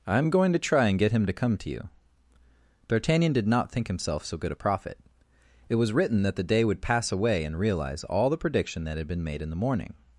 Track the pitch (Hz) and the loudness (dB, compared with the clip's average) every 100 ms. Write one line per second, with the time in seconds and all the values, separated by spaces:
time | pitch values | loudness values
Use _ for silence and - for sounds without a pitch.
0 | - 107 160 180 185 175 - 151 110 95 | 0 0 4 4 4 2 2 4 4 4
1 | 104 113 98 - 123 101 - 60 - _ | 2 2 0 0 0 0 -4 -8 -10 _
2 | _ _ _ _ - _ _ _ - 113 | _ _ _ _ -20 _ _ _ -2 0
3 | - 160 165 127 104 120 - 123 113 90 | 2 2 4 2 2 0 0 -6 -4 -4
4 | - 76 - 80 85 73 104 98 - - | -4 -4 -6 -6 -6 -2 -2 -2 -4 -14
5 | _ _ _ _ _ _ - 117 117 117 | _ _ _ _ _ _ -2 0 2 2
6 | 180 110 98 95 87 110 113 95 - 120 | 2 2 2 0 2 2 2 0 0 -2
7 | - 95 117 92 76 80 107 90 67 73 | 0 0 2 0 -2 -2 0 0 -4 -6
8 | - 90 127 160 170 123 82 85 80 78 | -4 0 0 0 0 -2 -2 -6 -6 -6
9 | 78 87 80 73 78 80 120 123 - - | -4 -4 -4 -6 -6 -4 -2 -2 -6 -16
10 | _ | _